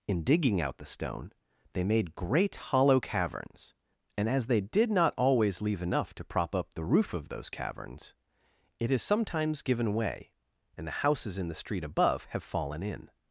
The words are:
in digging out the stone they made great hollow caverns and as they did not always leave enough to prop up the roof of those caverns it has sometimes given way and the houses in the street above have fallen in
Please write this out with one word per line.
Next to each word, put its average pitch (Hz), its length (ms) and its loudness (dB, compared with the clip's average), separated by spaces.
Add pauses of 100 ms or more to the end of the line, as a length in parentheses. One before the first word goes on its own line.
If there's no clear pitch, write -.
in 90 160 0
digging 127 360 4
out 71 180 -2
the 73 80 -12
stone 64 460 -6 (420)
they 92 100 0
made 101 320 2
great 147 400 0
hollow 131 440 4
caverns - 800 -4 (420)
and 104 120 0
as 123 180 0
they 117 140 2
did 214 300 2
not 180 260 2
always 117 440 2
leave 104 220 0
enough 107 320 -2
to 87 100 -10
prop 85 300 0
up 90 200 -2
the 82 100 -4
roof 151 280 2
of 76 160 -6
those 57 200 -8
caverns 53 680 -10 (640)
it 117 120 0
has 127 120 2
sometimes 156 600 0
given 117 300 0
way 101 380 -2 (460)
and 80 100 -6
the - 160 -4
houses 127 360 0
in 87 100 -2
the 80 60 -4
street 92 280 -4
above 78 480 0
have 98 120 -4
fallen 78 400 -4
in 92 280 -6 (200)